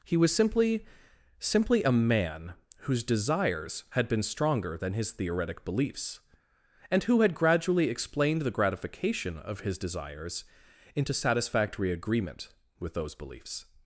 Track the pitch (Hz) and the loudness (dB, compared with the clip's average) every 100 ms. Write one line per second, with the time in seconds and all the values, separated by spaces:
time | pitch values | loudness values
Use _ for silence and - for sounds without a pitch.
0 | - 170 165 - 214 226 226 220 - - | 0 4 4 4 2 4 2 0 -6 -20
1 | - - _ _ - 214 226 233 131 120 | -20 -20 _ _ 0 2 4 4 6 4
2 | 113 113 85 80 85 90 _ - - 123 | 4 4 2 -4 -12 -16 _ -12 -2 -2
3 | 113 113 107 165 165 82 80 - - 127 | 0 0 2 0 0 -2 -6 -12 -4 -2
4 | 117 110 107 - 156 131 90 82 95 104 | 0 0 -2 0 0 0 -2 -4 -4 -2
5 | 107 - 90 87 85 - - 98 135 - | -6 -4 -2 -2 -4 -6 -4 -2 -2 -4
6 | - - _ _ _ _ _ _ - 190 | -12 -12 _ _ _ _ _ _ -2 0
7 | 208 240 214 151 160 165 - 180 147 - | 4 4 4 4 4 4 2 2 2 -2
8 | - 143 147 160 135 107 98 101 - - | -6 0 0 2 -2 2 0 0 -8 -4
9 | 190 226 92 80 98 101 104 92 90 85 | -4 -2 -6 -8 -10 -6 -4 -4 -4 -6
10 | 73 73 85 - - _ - _ - - | -8 -10 -10 -10 -12 _ -20 _ -8 -4
11 | 139 135 131 120 - 117 104 - 92 85 | -2 -2 0 0 2 0 0 0 -2 -2
12 | 104 117 87 - - _ _ _ 82 87 | 0 0 0 -8 -18 _ _ _ -6 -6
13 | 76 - 71 65 - - - - | -6 -10 -14 -14 -12 -14 -14 -20